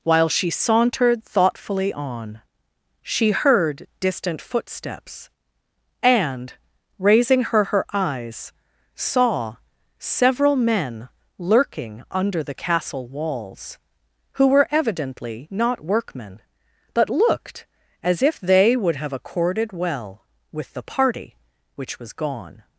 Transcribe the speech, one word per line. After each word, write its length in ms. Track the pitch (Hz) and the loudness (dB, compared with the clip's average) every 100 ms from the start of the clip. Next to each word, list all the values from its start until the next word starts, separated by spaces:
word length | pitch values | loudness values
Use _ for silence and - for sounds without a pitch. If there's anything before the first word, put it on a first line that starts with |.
While 260 | - 160 165 | 4 4 4
she 200 | - 175 | 0 -4
sauntered 720 | - - 226 240 - 247 233 | -2 2 2 2 2 2 2
thoughtfully 680 | - 196 185 - - 190 190 | 0 2 2 0 -6 -2 -2
on, 480 | - 143 120 110 110 _ _ _ _ _ _ | -4 -6 -6 -8 -14 _ _ _ _ _ _
she 260 | - - 220 | -8 0 0
heard 560 | 196 285 233 160 139 - _ | 2 2 2 0 -4 -14 _
distant 420 | 185 - 180 156 | -4 -2 -6 -6
footsteps, 880 | - 233 - - 143 95 - - - _ _ _ _ _ _ _ | -4 -6 -4 -12 -10 -12 -14 -20 -20 _ _ _ _ _ _ _
and, 520 | 254 240 151 127 127 - _ _ _ _ | 2 4 2 -4 -10 -14 _ _ _ _
raising 460 | 190 220 240 262 | 4 4 6 2
her 220 | 240 220 | 4 2
her 200 | 196 202 - | 2 0 0
eyes, 580 | 202 175 131 117 - - _ _ _ _ | -2 -2 -4 -8 -12 -16 _ _ _ _
saw 640 | - - 254 247 151 113 113 _ _ _ _ | -10 -2 2 2 2 -4 -8 _ _ _ _
several 560 | - - 254 262 285 | -10 2 2 4 2
men 540 | 277 233 220 135 113 120 _ _ - | 4 2 0 -2 -6 -12 _ _ -10
lurking 640 | 175 220 277 - 113 110 - | 2 2 2 -4 -8 -10 -8
under 320 | 185 196 180 | -4 -2 -2
the 140 | 143 | -6
castle 520 | 135 - 170 - 139 123 | -6 0 0 0 -10 -8
walls, 680 | 139 160 127 98 - - - _ _ _ _ _ | -6 -6 -6 -8 -14 -18 -20 _ _ _ _ _
who 140 | - 269 | 2 4
were 200 | 277 - | 4 4
evidently 760 | 302 262 170 135 - 120 110 151 | 0 0 -2 -6 -6 -8 -8 -8
not 340 | 196 233 247 | -2 -2 -2
workmen, 540 | 160 214 - - 104 95 _ _ _ _ _ | -2 -2 -2 -14 -12 -16 _ _ _ _ _
but 160 | - 233 | 0 2
looked 560 | 277 453 - - - _ _ _ _ | 2 2 2 -4 -18 _ _ _ _
as 220 | 180 170 | -2 2
if 160 | 277 - | 2 0
they 360 | 180 185 208 | 2 6 6
would 200 | 247 190 | 4 0
have 180 | 139 147 | -2 -4
accorded 580 | 131 - 185 170 190 220 | -8 -6 -4 -2 -2 -6
well 540 | 175 175 139 104 98 _ _ _ | -4 -4 -4 -8 -14 _ _ _
with 220 | 156 - | -10 -8
the 100 | 131 | -10
party 540 | - - 262 151 92 _ _ _ _ - | -6 0 0 0 -12 _ _ _ _ -12
which 240 | 135 - | -10 -10
was 140 | 117 | -12
gone. 500 | - 151 123 87 - _ | -6 -6 -6 -10 -18 _